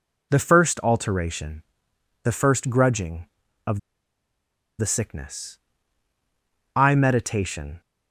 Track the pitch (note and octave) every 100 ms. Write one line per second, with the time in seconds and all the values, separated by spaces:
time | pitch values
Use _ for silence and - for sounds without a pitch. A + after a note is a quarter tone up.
0 | _ _ _ C#3 - E3+ E3+ - A2+ A#2
1 | - F#2+ E2 - D2+ D#2 _ _ _ _
2 | _ _ B2 - C#3 C3 C3+ A#2+ B2+ G#2+
3 | E2+ E2 E2 _ _ _ - G2+ _ _
4 | _ _ _ _ _ _ _ - G#2+ -
5 | G#2+ D2+ C2+ - - - _ _ _ _
6 | _ _ _ _ _ _ _ B2 C#3 C#3
7 | C3+ B2 - G#2+ F#2 - D2 E2 _ _
8 | _